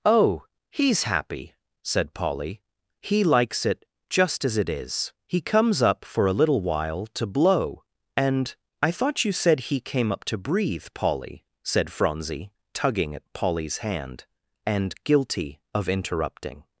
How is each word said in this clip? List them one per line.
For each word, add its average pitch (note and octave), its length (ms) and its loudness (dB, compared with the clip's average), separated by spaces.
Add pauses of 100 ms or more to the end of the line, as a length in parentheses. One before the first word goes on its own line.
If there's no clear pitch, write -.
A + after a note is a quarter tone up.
"Oh, F#3+ 400 4 (240)
he's C#4 340 0
happy," D2+ 500 -4 (300)
said E2 300 -2
Polly, D#2 480 -4 (400)
"he G#3 220 0
likes B2+ 420 2
it G2+ 200 -2 (240)
just - 340 0
as A2 140 0
it F2+ 120 0
is. C#2 440 -6 (140)
He - 140 -2
comes G#3+ 400 2
up G#2 220 2
for - 220 0
a F#2+ 80 4
little C3 280 4
while D#2+ 520 -2
to - 120 -4
blow A#2+ 580 2 (340)
and" C3+ 380 0 (280)
"I D#3+ 80 2
thought C4 320 -2
you G#3 80 0
said D#3 280 2
he C3+ 200 -4
came A#2 320 -2
up - 140 -6
to A2 120 -4
breathe, B2+ 560 -2
Polly," D2 520 -2 (180)
said E2+ 280 0
Phronsie, D#2+ 600 -2 (220)
tugging F#2 420 0
at - 180 -14
Polly's E2 440 -2
hand, C#2+ 480 -6 (400)
and G2 380 0
guilty A2+ 560 0 (140)
of G2+ 140 0
interrupting. D#2+ 760 -4 (180)